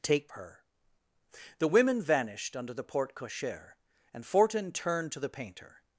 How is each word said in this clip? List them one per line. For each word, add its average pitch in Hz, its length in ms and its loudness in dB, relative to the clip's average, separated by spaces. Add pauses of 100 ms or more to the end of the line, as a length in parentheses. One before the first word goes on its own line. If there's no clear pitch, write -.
Take 147 300 2
her." - 320 -14 (960)
The 165 80 4
women 240 340 6
vanished 135 540 0
under 123 180 -6
the 131 100 -8
porte 135 320 -2
cochere, 110 640 -8 (360)
and 120 120 -10
Fortin 208 460 4
turned 170 400 -4
to - 80 -10
the 135 100 -4
painter. - 540 -14 (160)